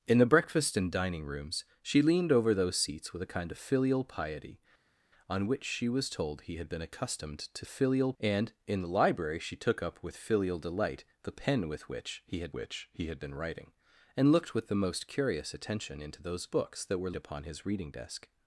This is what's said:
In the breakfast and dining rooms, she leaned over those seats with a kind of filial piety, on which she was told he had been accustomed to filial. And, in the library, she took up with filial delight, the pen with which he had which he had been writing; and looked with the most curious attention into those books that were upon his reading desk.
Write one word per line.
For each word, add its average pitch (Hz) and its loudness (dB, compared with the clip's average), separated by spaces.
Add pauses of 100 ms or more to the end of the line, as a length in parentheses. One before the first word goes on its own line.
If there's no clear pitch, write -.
In 120 8
the 123 12
breakfast 151 4
and 92 2
dining 90 -2
rooms, 71 -8 (200)
she - 4
leaned 165 4
over 113 6
those 90 2
seats - -4
with 85 -6
a 92 -4
kind 87 -4
of - -8
filial 131 2
piety, 78 -8 (680)
on 98 0
which 131 -2
she - -2
was 131 -2
told 76 -4
he 85 -8
had 82 -8
been 82 -6
accustomed - -8
to - -12
filial. 131 2
And, 104 0 (120)
in 98 -2
the 85 -4
library, 87 2
she - -8
took - 0
up 85 -6
with 85 -8
filial 92 0
delight, 85 -4 (200)
the - -8
pen 117 0
with 76 -8
which - -8
he 90 -6
had 82 -6
which - -10
he 87 -6
had 78 -8
been 71 -8
writing; 80 -8 (440)
and 139 8
looked 165 4
with 113 0
the - -2
most 98 0
curious 104 -2
attention 78 -6
into 78 -12
those 87 -4
books - -2
that 95 0
were 90 -4
upon 73 -8
his 78 -10
reading 95 -2
desk. - -12 (180)